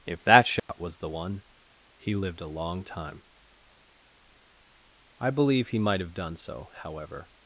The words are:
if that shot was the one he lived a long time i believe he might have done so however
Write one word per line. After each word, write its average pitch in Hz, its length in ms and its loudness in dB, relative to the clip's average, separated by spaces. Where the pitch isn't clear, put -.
if - 180 -8
that 117 240 10
shot - 320 -4
was 87 180 -8
the 82 120 -8
one 90 340 -6
he 107 200 -4
lived 92 260 -4
a 82 60 -8
long 82 360 -6
time - 380 -10
i 127 100 0
believe 135 380 2
he 113 120 0
might 104 200 2
have 87 160 -6
done 82 200 -6
so - 420 -12
however - 520 -12